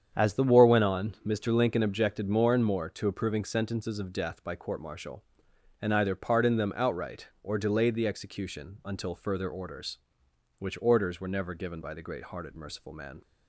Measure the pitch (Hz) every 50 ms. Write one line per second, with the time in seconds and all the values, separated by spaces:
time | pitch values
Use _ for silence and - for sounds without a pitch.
0 | _ _ _ 101 107 107 - - 135 131 120 123 120 117 117 117 107 98 95 92
1 | 101 110 - _ - 107 107 101 - 117 113 117 120 117 - 117 110 104 98 104
2 | 110 104 - - 104 98 104 110 117 117 123 127 117 107 98 90 80 85 _ -
3 | 107 101 98 - 117 110 104 107 98 - - 113 113 107 117 113 - 117 107 104
4 | 101 92 90 101 87 80 82 - _ 90 87 - - - 98 - 78 78 78 -
5 | - 76 65 - _ _ _ _ _ _ _ _ _ - _ _ - 107 107 104
6 | 104 98 95 - - - 117 117 117 120 117 110 107 101 - - 123 127 92 85
7 | 78 67 - - - - _ _ - 98 107 104 104 104 104 110 117 120 113 113
8 | 110 107 98 - - 98 - - 98 90 - 76 71 87 98 - - 98 98 -
9 | - 92 87 - - 104 98 90 95 85 65 92 92 85 71 69 - - - _
10 | _ _ _ _ _ _ _ _ _ _ _ _ 98 95 - - 98 120 120 113
11 | 101 87 87 - 95 92 95 98 92 87 90 82 92 87 87 82 80 78 78 82
12 | 82 90 80 65 - - - 90 82 71 73 82 76 73 - - _ - 76 76
13 | 71 69 67 76 - _ _ _ _